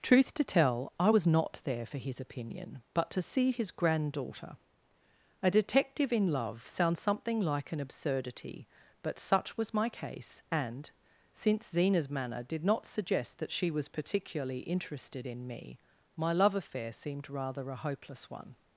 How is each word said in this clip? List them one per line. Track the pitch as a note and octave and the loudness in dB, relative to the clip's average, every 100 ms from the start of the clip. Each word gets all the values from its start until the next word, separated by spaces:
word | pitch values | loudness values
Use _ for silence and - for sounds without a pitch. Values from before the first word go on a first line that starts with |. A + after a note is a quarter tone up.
Truth | - B3+ C4 | 8 6 6
to | - | 0
tell, | - F3+ C#3 A#2+ C#3 - | 2 4 4 2 -6 2
I | F#3 | 4
was | A3 D#3+ | 6 6
not | D#3+ - - | 4 2 -6
there | - A#2+ | -4 -4
for | A#2 C#3 | -4 -6
his | A#2+ B2 | -6 -6
opinion, | B2+ - A#2 - - B2+ _ | -8 -8 -8 -8 -10 -12 _
but | - - | -2 0
to | F#3 | -2
see | - C4 B3+ | 0 2 2
his | B3 G#3 | 0 -4
granddaughter. | - E3+ D#3+ D3+ C#3 B2+ - - - _ _ _ _ _ _ _ _ | 2 2 4 0 -2 -6 -8 -12 -14 _ _ _ _ _ _ _ _
A | F#3+ | 4
detective | G3+ G#3 C4 - - C#4 | 4 4 2 2 -2 0
in | A3+ F#3+ | 2 2
love | C#3+ A2+ A2+ - | 2 -2 -6 -10
sounds | - E3+ E3+ | 0 2 4
something | - G#3 - A3+ | 0 0 0 0
like | F3 C#3+ - | 2 0 -2
an | D3+ | -6
absurdity, | C3+ - D3 C3+ B2+ - - - - _ - _ | -6 -4 0 0 -2 -8 -8 -12 -14 _ -20 _
but | - - | -8 -6
such | - G3 - - | 2 2 2 -6
was | A3+ | -2
my | G#3+ A#3 | -2 -2
case, | - C3+ - - - _ | -4 -8 -8 -12 -14 _
and, | D#3+ A#2+ A#2+ D3+ _ _ _ _ | -2 -2 -6 -12 _ _ _ _
since | - G#3+ G#3+ - | -2 0 0 0
Zena's | E3+ F#3 F#3+ C#3 | 2 4 4 2
manner | C#3+ B2 A#2+ | -4 -2 -6
did | B2 D#3+ | -4 -2
not | F3 A3 | 2 0
suggest | - - F#3+ E3+ A#2 - | 0 -6 0 0 0 -8
that | - | -6
she | - F3 | -2 0
was | D3+ C#3+ | 0 -2
particularly | - - G3+ - D#3 C3 B2+ | -6 -2 -2 -2 -6 -4 -6
interested | - F3+ - C#3+ - C3 B2 | -2 -4 -2 -8 -8 -8 -8
in | A#2+ B2 | -8 -8
me, | A#2+ B2 B2+ _ _ _ - | -8 -10 -16 _ _ _ -4
my | D#3+ | 0
love | E3+ G3+ | 4 4
affair | F#3+ - C3 A#2 | 4 -4 -6 -6
seemed | - D3 C#3+ C#3+ | -6 -8 -8 -6
rather | C#3 C3+ C3 C3 | -4 -4 -4 -8
a | B2 | -6
hopeless | D3+ C#3 - - - | -4 -6 -8 -12 -10
one. | G#2+ - B2 _ | -12 -14 -20 _